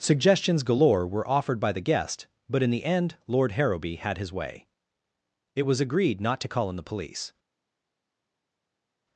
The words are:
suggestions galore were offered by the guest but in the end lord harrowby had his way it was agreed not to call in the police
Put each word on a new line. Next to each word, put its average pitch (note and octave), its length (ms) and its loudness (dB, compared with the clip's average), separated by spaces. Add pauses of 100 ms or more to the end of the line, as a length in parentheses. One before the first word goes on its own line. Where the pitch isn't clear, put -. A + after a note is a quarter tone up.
suggestions E3 600 4
galore A#2+ 420 4
were G2+ 220 -4
offered C3+ 320 0
by G#2+ 120 2
the F#2+ 80 -4
guest G2+ 460 -2 (240)
but C3 140 2
in B2 80 2
the A#2+ 140 -2
end F3 320 -2 (100)
lord B2+ 240 2
harrowby F2+ 460 0
had G2 200 -4
his F2+ 160 -8
way D#2+ 320 -8 (880)
it C3+ 60 -2
was C3+ 180 0
agreed C3+ 400 0
not A2+ 220 -2
to - 60 -8
call G#2+ 240 -2
in F#2 40 -6
the F2 60 -8
police - 520 -8 (1800)